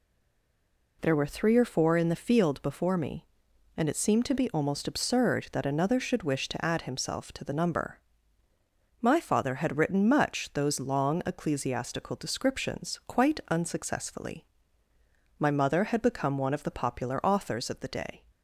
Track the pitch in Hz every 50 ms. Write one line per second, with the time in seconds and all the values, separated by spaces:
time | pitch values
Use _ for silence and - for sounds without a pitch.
0 | _ _ _ _ _ _ _ _ _ _ _ _ _ _ _ _ _ _ _ _
1 | - 160 165 147 143 143 - - - 214 226 240 240 - - 180 156 160 165 170
2 | 165 165 170 - - - 233 233 190 151 135 - - 143 - - 175 180 185 180
3 | 147 - - 160 _ _ _ _ _ _ _ _ _ _ _ - 165 147 - -
4 | - - 208 226 247 - 269 254 254 - - 156 143 143 143 - - 160 - -
5 | - - 247 247 247 185 123 113 - - - - - 139 143 151 175 202 254 254
6 | - - 254 233 - 147 135 135 - - - - - 165 170 160 - 156 127 135
7 | - - - 98 - - - - 143 - 139 151 170 175 147 - - - - _
8 | _ _ _ _ _ _ _ _ _ _ _ _ _ _ _ _ _ _ _ _
9 | - 233 285 339 - - 139 117 107 131 131 135 165 151 - 147 160 - 180 196
10 | 202 220 285 294 - - - - - - _ 147 143 147 143 - 131 135 135 139
11 | 135 139 156 175 - - 180 - - 160 147 139 - 135 127 117 127 - - 135
12 | - - 131 - - 165 - - - - 262 - - - - - - - - -
13 | _ - - - 254 294 311 - - - 165 165 170 - - - - - - -
14 | - - - - - 60 - - _ _ _ _ _ _ _ _ _ _ _ _
15 | _ _ _ _ _ _ _ _ 156 147 147 143 139 139 156 170 214 - - 220
16 | - 247 - - - 139 139 139 135 135 139 147 - 135 - - - 120 - -
17 | 135 120 131 - - 190 202 196 - - 110 117 - - 123 - - - - -
18 | - - - - _ _ _ _